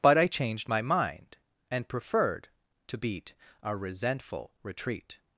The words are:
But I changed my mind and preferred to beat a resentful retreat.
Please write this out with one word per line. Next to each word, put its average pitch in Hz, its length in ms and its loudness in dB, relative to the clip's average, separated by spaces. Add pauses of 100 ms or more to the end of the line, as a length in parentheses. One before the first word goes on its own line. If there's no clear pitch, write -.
But 143 160 8
I 165 80 6
changed 117 460 -4
my 113 120 2
mind 127 560 -2 (340)
and 127 180 -4
preferred 127 600 -2 (380)
to 127 100 -8
beat 107 380 -6 (280)
a 107 120 -4
resentful 98 760 -6 (100)
retreat. - 560 -8 (180)